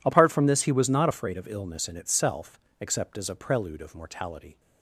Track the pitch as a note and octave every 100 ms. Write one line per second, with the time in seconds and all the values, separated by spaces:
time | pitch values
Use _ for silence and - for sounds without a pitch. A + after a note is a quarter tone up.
0 | C#3 E3+ E3 - C#3+ C#3 - C3 B2+ C#3
1 | D#3+ - G#2 F2+ F#2 G#2 F#2+ D#2+ - E2+
2 | - - C#3 D2 - - _ _ - -
3 | F#2+ - F#2+ F#2 - C3 F#2 D#2 D#2 E2
4 | D#2+ - F2+ D#2 D#2 - _ _